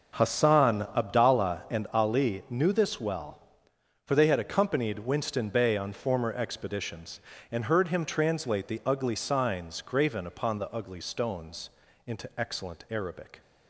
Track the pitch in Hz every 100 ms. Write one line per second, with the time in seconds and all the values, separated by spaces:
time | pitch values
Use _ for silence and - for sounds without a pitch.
0 | _ - 117 - 151 156 131 104 101 -
1 | 107 123 123 127 92 85 - 117 107 113
2 | 110 123 131 95 - 120 160 208 202 -
3 | 107 92 76 - _ _ _ _ _ _
4 | - 139 156 135 104 - 196 139 113 104
5 | 113 147 - 131 107 113 120 104 98 98
6 | 135 127 117 117 113 - 95 101 - 82
7 | 82 - - - - 117 110 165 180 175
8 | 156 - 156 165 123 104 - 110 131 139
9 | 131 107 - 139 123 90 85 - - 131
10 | 151 113 87 - 117 104 98 113 92 92
11 | - - 117 90 82 82 - _ _ _
12 | - 110 - - 117 - 92 82 - 110
13 | 92 - 80 - _ _